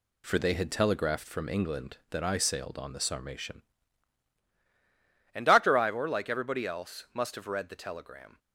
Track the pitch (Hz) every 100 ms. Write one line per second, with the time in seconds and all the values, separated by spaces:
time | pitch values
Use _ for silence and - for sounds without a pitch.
0 | _ _ - 90 90 87 87 - 107 95
1 | 78 76 - - 78 98 85 71 64 -
2 | _ 82 85 95 - 73 65 - 69 69
3 | - 67 65 65 - - _ _ _ _
4 | _ _ _ _ _ _ _ _ _ _
5 | _ _ _ - 120 220 208 131 110 107
6 | 156 110 104 120 123 131 101 85 - -
7 | - 123 120 - 101 98 92 92 98 85
8 | - 67 57 - _